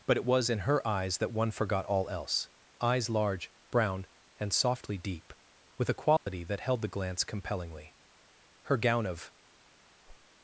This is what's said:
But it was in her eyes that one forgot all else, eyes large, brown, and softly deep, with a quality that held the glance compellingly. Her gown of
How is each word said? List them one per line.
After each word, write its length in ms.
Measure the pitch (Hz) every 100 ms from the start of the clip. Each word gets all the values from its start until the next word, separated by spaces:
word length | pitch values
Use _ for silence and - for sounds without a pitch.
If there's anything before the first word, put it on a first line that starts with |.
But 120 | - 123
it 80 |
was 240 | 117 127 120
in 100 | 107
her 260 | 95 143 113
eyes 300 | 101 95 -
that 160 | 98
one 180 | 110 113
forgot 340 | - 101 98
all 240 | 95 98 92
else, 400 | 90 73 - - - - -
eyes 300 | 120 127 117
large, 420 | 110 104 95 - - -
brown, 360 | 120 107 95 92 - - -
and 140 | 104
softly 440 | - 127 127 - 98
deep, 360 | 98 82 - - - - - -
with 120 | 117
a 40 |
quality 500 | - - 156 - 92 85
that 160 | 101
held 200 | - 127
the 60 | 107
glance 360 | 101 92 92
compellingly. 720 | - 104 - 95 85 78 76 - - - - - - -
Her 140 | - 131
gown 280 | 120 117 104
of 260 | 85 - - - - - - - - - - - -